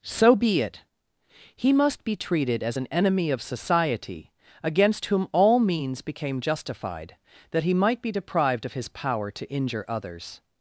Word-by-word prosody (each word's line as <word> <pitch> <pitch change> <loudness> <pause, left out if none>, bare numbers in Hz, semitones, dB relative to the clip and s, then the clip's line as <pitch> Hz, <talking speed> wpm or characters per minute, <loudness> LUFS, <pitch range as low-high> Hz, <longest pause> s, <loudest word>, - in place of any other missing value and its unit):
So 235 +3 +6
be 225 -1 +2
it! - - -6 0.7
He 260 +3 +3
must 285 0 +3
be 220 -2 -2
treated 140 - -1
as 115 +3 -3
an 130 -1 -3
enemy 180 -2 +2
of 130 -5 -2
society, 125 - -2 0.3
against 200 +7 +2
whom 190 -2 0
all 205 +9 +6
means 160 - -1
became 145 -4 -5
justified, 155 +5 -6 0.3
that 165 0 0
he 185 +1 +2
might 220 +6 +2
be 230 - -3
deprived 155 - -1
of 130 - -7
his 120 -5 -7
power 110 -7 -4
to - - -11
injure 130 -7 -3
others. 100 -7 -8
160 Hz, 165 wpm, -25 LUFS, 125-200 Hz, 0.7 s, So